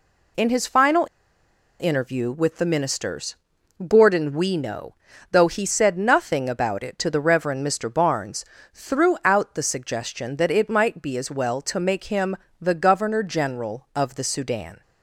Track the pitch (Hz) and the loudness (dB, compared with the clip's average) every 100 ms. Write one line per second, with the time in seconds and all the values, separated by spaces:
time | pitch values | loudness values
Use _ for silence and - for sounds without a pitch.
0 | _ _ _ - 226 247 - 262 277 330 | _ _ _ -2 0 0 0 2 4 4
1 | - _ _ _ _ _ _ _ 170 143 | 0 _ _ _ _ _ _ _ -2 0
2 | 123 131 120 151 160 - 175 156 135 - | -2 -2 -4 0 -2 0 0 0 -2 -4
3 | 101 76 - - _ _ _ _ 175 220 | -6 -6 -10 -14 _ _ _ _ 4 8
4 | 214 180 151 143 190 180 123 101 69 _ | 8 6 -2 -2 -2 -2 -4 -8 -12 _
5 | _ - - 185 170 - 196 - 214 180 | _ -20 0 4 4 2 -4 2 2 2
6 | 214 311 - 147 127 120 120 101 123 - | 2 2 2 -2 -2 -2 -2 -2 -8 -6
7 | 170 151 151 165 147 135 143 - 117 139 | -2 0 2 2 2 -4 -4 -4 -4 0
8 | 170 120 101 - - - - - - 269 | 2 0 -4 -12 -14 -20 -20 -20 -6 2
9 | 349 330 185 202 - - 147 135 127 117 | 2 2 2 2 0 -6 -6 -6 -6 -8
10 | - - 120 139 170 175 220 220 220 170 | -8 -10 -10 -2 0 0 0 0 0 -2
11 | 151 123 135 139 123 123 - 190 180 190 | -8 -6 -6 -4 -2 -2 -4 -2 -2 -2
12 | - 202 190 190 _ _ 175 170 190 190 | -4 -4 -4 -6 _ _ -4 2 2 2
13 | 214 220 196 160 139 123 113 113 _ 143 | 0 -2 -2 -2 -2 -4 -8 -8 _ -4
14 | 135 - 131 - 131 113 82 101 _ _ | -4 -4 -6 -6 -4 -6 -6 -18 _ _